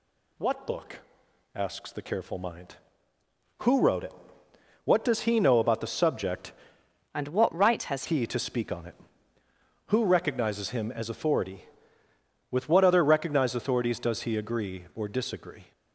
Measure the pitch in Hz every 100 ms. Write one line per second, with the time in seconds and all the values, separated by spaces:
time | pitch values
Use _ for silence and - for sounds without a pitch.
0 | _ _ _ _ 196 269 - 90 - -
1 | _ _ _ _ _ 107 98 - - -
2 | - 98 - 95 92 85 90 - _ _
3 | _ _ _ _ _ _ - 269 147 92
4 | 90 - - - _ _ _ _ - 208
5 | - 220 - 233 160 123 113 110 113 -
6 | 170 131 95 90 - - - _ _ _
7 | _ 151 143 175 226 170 208 185 - 135
8 | - 156 117 120 - 123 107 87 85 -
9 | - _ _ _ _ _ _ _ _ 226
10 | 208 180 - 123 110 101 98 127 107 123
11 | 117 - 156 135 92 98 - _ _ _
12 | _ _ _ _ _ 127 - 180 185 180
13 | 147 151 160 143 127 120 - 123 120 117
14 | 120 113 117 110 107 117 101 92 85 -
15 | 104 123 120 95 90 85 92 _ _